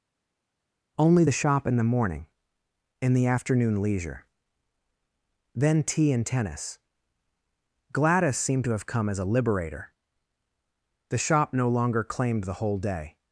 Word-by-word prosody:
Only 165 +2 +6
the 145 -4 +4
shop 140 0 +1
in 125 0 +1
the 115 - +1
morning. 105 -10 -1 0.7
In 130 0 +2
the 125 0 +3
afternoon 125 -4 +1
leisure, 100 -5 -4 1.3
then 150 +5 +2
tea 150 0 +1
and 115 -2 -1
tennis. 110 - -5 1.1
Gladys 160 -2 +3
seemed 130 -2 0
to 120 - -2
have 105 -3 -4
come 115 -4 -2
as 100 -1 -4
a 95 - -3
liberator. 100 - -2 1.2
The 125 - -2
shop 150 +1 +2
no 125 -1 +1
longer 120 -2 0
claimed 115 -4 -3
the 95 -1 -6
whole 100 +1 -3
day. 85 -6 -7
120 Hz, 135 wpm, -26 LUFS, 105-130 Hz, 1.3 s, Only